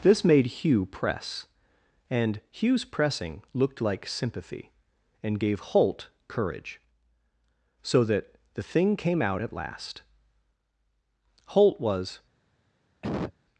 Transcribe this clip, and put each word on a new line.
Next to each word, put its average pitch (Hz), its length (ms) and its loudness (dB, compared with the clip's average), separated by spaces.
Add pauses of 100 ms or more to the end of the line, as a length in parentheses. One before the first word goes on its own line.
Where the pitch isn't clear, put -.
This 208 240 6
made 147 220 6
Hugh 117 400 2
press; - 580 -6 (640)
and 113 320 0 (100)
Hugh's 247 340 0
pressing 143 580 -4 (100)
looked 127 280 0
like 101 260 -2
sympathy, - 640 -8 (500)
and 104 180 -4
gave 104 360 -2
Holt 127 360 2 (180)
courage: - 520 -6 (1000)
so 127 220 2
that 107 340 -2 (160)
the 110 80 -8
thing 190 340 0
came 170 240 -2
out 101 220 -2
at 117 140 -8
last. - 480 -12 (1400)
Holt 202 340 4
was 95 400 -2 (1400)